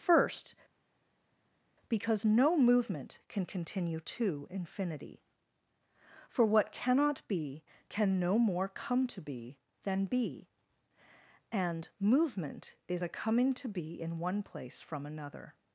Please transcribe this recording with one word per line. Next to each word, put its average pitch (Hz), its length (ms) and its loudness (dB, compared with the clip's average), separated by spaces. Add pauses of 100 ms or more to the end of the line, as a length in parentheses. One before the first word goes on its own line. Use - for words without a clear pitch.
First, - 480 4 (1300)
because 220 340 0
no 254 340 4
movement 240 680 2
can 190 160 -2
continue 170 560 -4
to 160 500 -4
infinity. 170 720 -6 (1080)
For 233 180 4
what 208 260 2
cannot 277 540 0
be 156 380 -4 (240)
can 190 320 2
no 180 180 2
more 196 300 2
come 247 400 -2
to - 140 -8
be 123 360 -8 (240)
than 196 240 0
be, 185 440 -2 (1040)
and 170 360 -2 (120)
movement 220 760 0 (120)
is 180 160 -2
a 175 60 -2
coming 247 460 0
to 254 160 -6
be 165 320 -6
in 165 180 -4
one 190 240 -2
place 135 380 -10
from 147 260 -8
another. 147 500 -10 (180)